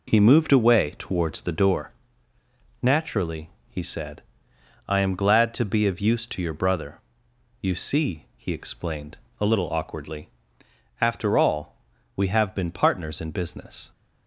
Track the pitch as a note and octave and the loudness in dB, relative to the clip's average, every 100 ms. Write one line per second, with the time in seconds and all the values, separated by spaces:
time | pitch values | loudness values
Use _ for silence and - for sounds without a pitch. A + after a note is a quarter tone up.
0 | - G#2+ G#2 D3+ D#3 C3+ A2+ A2+ D2+ - | 2 4 8 6 6 4 6 4 2 -6
1 | - F2 D#2+ - - E2 G2 E2 - _ | -4 0 0 -2 -6 2 2 2 -4 _
2 | _ _ _ _ _ _ _ _ B2 D3 | _ _ _ _ _ _ _ _ 0 0
3 | - G#2 E2+ D#2+ D#2+ _ _ - E2+ E2+ | 0 -4 -2 -6 -10 _ _ -6 -4 -6
4 | D2 D2 _ _ _ _ _ _ - G2 | -8 -12 _ _ _ _ _ _ -4 0
5 | F#2+ F#2+ G2 A2 A#2 - G#2+ G#2+ G#2 F2+ | 0 0 2 4 2 -2 0 2 0 0
6 | G#2 A#2 - - E2+ D2+ F#2 F#2 C#2+ - | 0 0 -4 -6 -4 -2 0 0 -4 -14
7 | _ _ _ _ _ _ F#2+ F2+ - D3 | _ _ _ _ _ _ -4 -2 -2 -2
8 | C#3+ E2 _ _ - D#2+ - - F2 D2+ | -2 -6 _ _ -6 -6 -8 -8 -6 -6
9 | D2 - _ _ G#2 G#2+ E2 D#2+ D#2+ D#2+ | -10 -16 _ _ 0 0 0 -4 -4 -10
10 | D2 D#2 - _ _ _ _ _ _ _ | -10 -12 -12 _ _ _ _ _ _ _
11 | A#2 - G#2+ A#2 D3+ D2+ D#2+ _ _ _ | -4 0 0 2 2 0 -8 _ _ _
12 | _ - F#2+ A2 G#2 - F2 - D#3+ G#2+ | _ -4 0 2 0 -2 -4 0 0 0
13 | D#2+ D#2 D#2+ E2 E2+ - - - - _ | -6 -6 -6 -4 -6 -8 -14 -16 -16 _
14 | _ _ | _ _